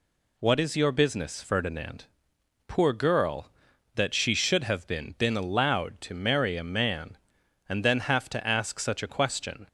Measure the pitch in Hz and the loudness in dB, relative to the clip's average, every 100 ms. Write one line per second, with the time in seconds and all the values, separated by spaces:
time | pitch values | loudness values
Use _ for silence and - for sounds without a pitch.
0 | _ _ _ _ 113 131 160 156 147 131 | _ _ _ _ 2 4 2 2 2 4
1 | 147 101 76 - - 95 87 80 - - | 2 2 -6 -8 0 0 0 -6 -8 -12
2 | - _ _ _ _ _ - - 165 110 | -18 _ _ _ _ _ -4 2 2 4
3 | 147 170 87 69 - _ _ _ _ - | 2 2 2 -2 -12 _ _ _ _ 0
4 | 101 - - 107 - 185 117 95 - 82 | 0 2 2 2 2 0 2 -2 -2 -6
5 | 73 - 117 110 92 104 139 110 82 - | -6 -2 0 0 0 0 2 0 -2 -10
6 | - 90 104 143 113 85 85 98 120 82 | -10 -4 0 2 0 -2 -4 -2 0 -2
7 | 76 - _ _ _ _ - 98 117 123 | -8 -16 _ _ _ _ -6 0 2 2
8 | 117 131 - 113 110 113 113 - - 110 | 2 -2 0 -6 0 0 -2 -6 -4 -4
9 | 104 - 135 - - - 101 | -4 0 0 -2 -8 -12 -14